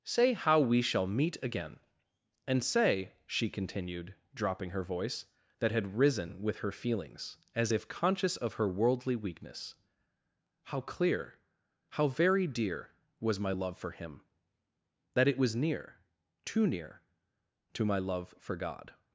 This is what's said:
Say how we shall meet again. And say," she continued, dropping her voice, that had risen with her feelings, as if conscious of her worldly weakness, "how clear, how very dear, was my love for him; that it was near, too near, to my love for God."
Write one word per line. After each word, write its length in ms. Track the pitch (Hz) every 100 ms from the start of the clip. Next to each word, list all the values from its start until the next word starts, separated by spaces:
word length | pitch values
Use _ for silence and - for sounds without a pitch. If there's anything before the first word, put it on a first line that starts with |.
Say 300 | - - 254
how 260 | 214 160 156
we 220 | 127 120
shall 240 | 123 104
meet 360 | 95 107 165 -
again. 360 | 127 107 78 - _ _ _ _ _ _ -
And 160 | 131
say," 500 | - 233 214 98 95 _ -
she 220 | - 113
continued, 680 | - 95 101 90 87 87 - _
dropping 380 | - 101 92 90
her 120 | 95
voice, 420 | 90 90 110 - - _ _ _
that 120 | 113
had 260 | 113 98 101
risen 440 | 143 117 85 92
with 180 | 107 -
her 120 | 104
feelings, 680 | - 123 110 73 57 - - _
as 200 | 117 113
if 160 | 110 -
conscious 480 | - 180 190 180 -
of 200 | 117 -
her 120 | 104
worldly 480 | 92 117 127 131 120
weakness, 580 | 104 82 73 - - - _ _ _ _ _ _ _ _
"how 180 | - 139
clear, 540 | - - 180 101 71 _ _ _ _ _ _
how 160 | - 147
very 400 | 127 175 196 180
dear, 460 | 120 104 78 - _ _ _
was 200 | 113 98
my 120 | 101
love 280 | 95 92 87
for 140 | 87
him; 300 | - 85 71 _ _ _ _ _ _ _ _ _
that 140 | 127 131
it 100 | 127
was 180 | 127 113
near, 440 | 156 101 - - _ _ _ _
too 220 | - 220 208
near, 340 | 92 78 - _ _ _ _ _ _ _
to 140 | - 107
my 120 | 98
love 360 | 92 92 87 -
for 200 | - 90
God." 380 | 87 53 - - _